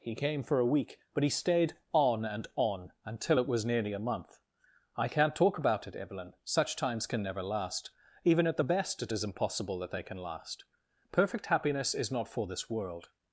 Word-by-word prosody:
"He 115 -1 -5
came 145 +3 -1
for 145 +1 +1
a 125 - +4
week, 140 +2 +1
but 145 - 0
he 145 - +4
stayed 170 +2 +2 0.2
on 125 -8 +4
and 105 0 -5
on 95 -4 0
until 110 +3 +2
it 125 - +3
was 120 -4 +1
nearly 115 -3 +1
a 100 - -4
month. 120 +4 -5 0.6
I - - 0
can't 150 0 +3
talk 185 +4 +5
about - - +1
it, - - -14
Evelyn. - - -9
Such - - +2
times 115 -4 -1
can 115 - -2
never 95 -1 -4
last. 95 -2 -3 0.3
Even 170 0 +6
at 165 - +1
the - - +3
best 175 +6 +1
it 115 - -3
is 110 - 0
impossible 100 -2 -2
that 90 0 -7
they 95 - -4
can 95 - -11
last. 85 -3 -8 0.5
Perfect 200 +4 +2
happiness 145 -6 +2
is - - -1
not 120 -4 -2
for 115 -5 -4
this 95 - -5
world. 95 -7 -5
120 Hz, 205 wpm, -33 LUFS, 105-150 Hz, 0.6 s, Even